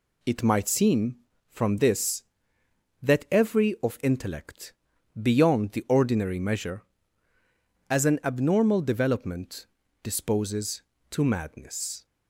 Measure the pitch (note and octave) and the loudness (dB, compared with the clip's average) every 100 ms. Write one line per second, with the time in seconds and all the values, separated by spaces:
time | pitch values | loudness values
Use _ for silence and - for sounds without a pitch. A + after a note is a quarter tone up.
0 | _ _ - A#2+ A2+ G#2 - - G#3 C3 | _ _ -6 0 2 2 0 0 2 2
1 | A2+ B2+ _ _ _ - A2 G2+ C3+ G2+ | -2 -6 _ _ _ -4 -2 2 2 2
2 | - - _ _ _ _ _ _ _ _ | -4 -6 _ _ _ _ _ _ _ _
3 | B2+ D3 - G#3 - A3 G#3+ F#3+ - - | 0 0 2 0 2 2 0 0 -4 -2
4 | C3+ B2+ G2+ D#2 - - - _ _ _ | -2 0 -4 -8 -12 -20 -20 _ _ _
5 | _ A2 A2+ A#2+ E3 B2+ G#2 A2+ - C3 | _ -4 0 4 4 4 0 -6 2 2
6 | B2 A2+ F#2+ F#2 F#2+ G#2+ F2 F#2+ _ _ | 4 0 0 -2 -2 -4 -4 -10 _ _
7 | _ _ _ _ _ _ _ _ _ C3+ | _ _ _ _ _ _ _ _ _ 0
8 | D3 D3 C#3 B2 C#3 G3+ A3 G#3 C3 A2+ | 2 2 -2 0 2 4 4 2 0 0
9 | C3 A#2+ F#2 F2 F#2 - - _ _ _ | 0 0 -2 -8 -10 -14 -20 _ _ _
10 | A2 - - G#2+ G2+ G#2 G#2 - _ _ | -6 -6 0 0 0 -4 -6 -10 _ _
11 | _ - C#3+ F#2+ D#2 - - - - - | _ -2 0 0 -4 -14 -14 -8 -8 -10
12 | _ _ | _ _